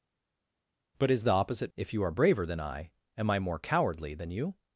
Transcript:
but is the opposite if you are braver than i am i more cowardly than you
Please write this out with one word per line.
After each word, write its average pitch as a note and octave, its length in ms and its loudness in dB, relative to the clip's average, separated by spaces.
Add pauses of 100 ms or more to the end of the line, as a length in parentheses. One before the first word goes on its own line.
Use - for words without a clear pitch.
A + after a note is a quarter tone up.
(960)
but C3+ 120 2
is A#2+ 140 4
the A2+ 80 4
opposite G2 440 2
if - 180 -6
you G#2 100 0
are E2+ 80 0
braver A2+ 340 2
than E2 140 -4
i D2+ 320 -8 (260)
am G#2+ 120 0
i G2+ 100 2
more F2+ 180 -2
cowardly D#2+ 560 -2
than E2 160 -8
you C3+ 260 -4 (200)